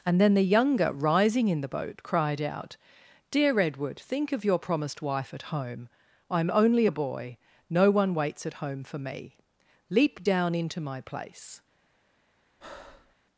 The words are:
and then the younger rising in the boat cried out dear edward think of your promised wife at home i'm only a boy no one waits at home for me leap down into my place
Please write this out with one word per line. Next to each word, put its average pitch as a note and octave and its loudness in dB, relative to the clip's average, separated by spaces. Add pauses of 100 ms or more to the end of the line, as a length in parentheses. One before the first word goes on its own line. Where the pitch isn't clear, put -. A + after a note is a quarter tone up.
and F3+ 2
then G3+ 6
the G3 4
younger G#3 2
rising G3 2
in D#3+ 0
the C3+ -6
boat - -6
cried D3 0
out D3 -8 (520)
dear C#4 2
edward C#3+ -2
think C#4+ -4
of G#3 -4
your F#3 4
promised D3+ -4
wife C#3 -4
at - -10
home B2 -6 (420)
i'm E3+ 0
only A#3 4
a G3 4
boy C3 -6 (320)
no F#3 6
one G3 2
waits D3+ -4
at D3+ -8
home C#3 -8
for D3 -10
me C3+ -12 (520)
leap A#3 0
down F3+ 0
into E3+ -4
my C3+ -8
place - -14 (1800)